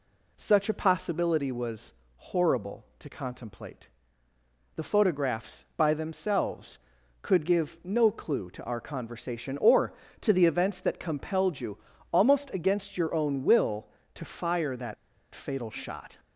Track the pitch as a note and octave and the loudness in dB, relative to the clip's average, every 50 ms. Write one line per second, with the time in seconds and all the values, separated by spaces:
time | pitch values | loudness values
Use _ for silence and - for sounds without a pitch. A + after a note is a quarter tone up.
0 | _ _ _ _ _ _ _ _ - - G#3 G3 - - G3+ - - G3 F3+ F3 | _ _ _ _ _ _ _ _ 2 4 4 4 4 0 -6 0 2 2 2 2
1 | - - D#3+ D#3 F3 E3+ E3 D3+ C#3+ C3+ B2 A#2+ B2 A#2 A2+ A2 - - _ _ | -2 -4 -2 0 0 2 2 0 0 -2 -2 -4 -4 -4 -6 -8 -12 -16 _ _
2 | _ _ _ _ - - - F3+ F3+ E3+ C#3 A#2 G2 G2+ G#2 G#2 - _ _ _ | _ _ _ _ -16 -4 0 2 4 4 2 2 0 -6 -10 -10 -16 _ _ _
3 | - D3+ - - C#3 B2+ B2 - A#2+ G#2+ - - A2 F#2+ - _ - _ _ _ | -16 -16 -8 -6 -6 -6 -6 -6 -12 -12 -10 -10 -12 -12 -12 _ -20 _ _ _
4 | _ _ _ _ _ _ _ _ _ _ _ _ _ _ _ - D3+ - - G#3 | _ _ _ _ _ _ _ _ _ _ _ _ _ _ _ -8 -6 0 2 4
5 | G#3 F#3+ D3 C#3 C#3+ C3 A#2 A2+ - - - - - _ _ - D#3+ D3+ D#3 D3 | 4 4 2 0 -2 -2 -2 -4 -6 -12 -16 -16 -18 _ _ 2 2 2 2 0
6 | D#3+ D#3+ D#3 - - G#3+ G#3 F#3 C3 G#2 F2+ - - - - - _ _ _ _ | -4 -8 -8 -6 -4 0 0 2 0 0 -4 -8 -12 -18 -18 -20 _ _ _ _
7 | _ _ _ _ - - G3 F3 D3+ E3+ F3 E3+ D#3 C#3+ - - - F3+ G3+ A#3 | _ _ _ _ 0 2 2 2 4 4 2 2 2 -2 -6 -14 -8 -2 2 4
8 | A#3 G#3+ A3 - - - D3 A#2+ F#2 F2+ - - - - A#2+ A#2 - - D3+ C3 | 4 4 2 0 -4 -2 -2 -2 -2 -6 -10 -10 -6 -4 -6 -6 -6 -6 -6 -6
9 | A#2 A2 A#2+ A2+ - B2+ A#2+ A#2 - C3+ C3+ C#3+ - A3+ C4 G#3 B2 A2 - - | -6 -6 -10 -8 -6 -6 -6 -6 -6 -6 -4 4 6 6 6 6 2 0 -6 -16
10 | - - _ _ - A3+ F#3+ F3+ F3+ E3 C#3+ F3 F3+ G3+ - - - F#3 - - | -20 -20 _ _ 0 2 4 6 6 4 4 2 0 0 -2 -2 -2 -2 -2 -2
11 | - F3 D3+ C#3 - - G3+ F#3+ F#3+ F#3+ D#3 - C3 G#2+ G2+ - _ _ _ _ | -4 -4 -4 -4 -4 -2 0 2 2 0 0 -2 -6 -8 -8 -10 _ _ _ _
12 | _ _ - F3 G#3+ B3+ C#4+ C4+ - - - F3+ D3+ F#3+ G3 G#3 - - - F#3+ | _ _ 2 4 6 6 4 4 2 -6 -6 0 2 2 0 0 -4 -8 -4 -2
13 | E3+ - - D#3 D3+ D3 C#3 C3+ C3 E3+ A3+ A3 D3 A2+ G#2 G#2+ - _ _ _ | -2 0 0 0 0 0 0 0 4 4 4 4 4 0 -2 -6 -8 _ _ _
14 | _ _ _ - D#3 - - - F3+ E3+ F3 F3 D#3+ C#3 B2+ A#2+ B2+ A2+ G#2+ _ | _ _ _ -12 -12 -12 -8 -6 -4 -2 0 0 -2 -2 -4 -4 -6 -8 -10 _
15 | _ _ _ _ _ _ - - - - C3+ C3 A#2+ G#2+ - - - - E2 D2 | _ _ _ _ _ _ -20 -10 -6 -6 -4 -4 -4 -6 -8 -10 -8 -8 -10 -10
16 | - - - _ _ _ _ | -12 -16 -20 _ _ _ _